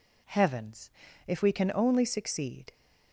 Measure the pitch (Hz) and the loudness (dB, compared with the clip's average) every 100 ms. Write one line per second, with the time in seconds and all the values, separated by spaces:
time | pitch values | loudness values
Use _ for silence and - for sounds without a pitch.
0 | _ _ _ 202 185 123 110 - - - | _ _ _ 2 2 2 -8 -14 -20 -20
1 | - - - 175 202 - 190 196 240 247 | -20 -18 -6 2 2 2 0 2 2 2
2 | 240 - - - 131 131 - _ _ _ | 0 -4 -6 -6 -6 -8 -18 _ _ _
3 | _ | _